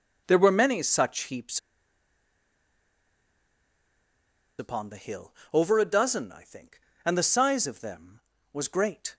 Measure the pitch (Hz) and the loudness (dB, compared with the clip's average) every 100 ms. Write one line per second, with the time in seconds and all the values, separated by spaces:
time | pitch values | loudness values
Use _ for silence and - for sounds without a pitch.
0 | _ _ - 180 196 190 269 220 139 - | _ _ 2 6 6 6 2 0 -2 0
1 | 131 - - 127 - - _ _ _ _ | 0 -2 -8 -10 -8 -12 _ _ _ _
2 | _ _ _ _ _ _ _ _ _ _ | _ _ _ _ _ _ _ _ _ _
3 | _ _ _ _ _ _ _ _ _ _ | _ _ _ _ _ _ _ _ _ _
4 | _ _ _ _ _ - - 120 104 101 | _ _ _ _ _ -16 -8 -8 -8 -14
5 | - 95 - - - 156 165 220 196 196 | -12 -12 -12 -20 0 2 4 2 2 2
6 | 254 240 107 - - 92 - _ _ _ | 0 -4 -8 -16 -20 -20 -20 _ _ _
7 | 165 175 170 247 269 269 143 110 110 85 | -2 0 2 2 2 0 -4 -6 -12 -12
8 | 87 104 _ _ _ 143 139 180 214 - | -18 -20 _ _ _ -8 -4 -2 -2 -4
9 | - | -14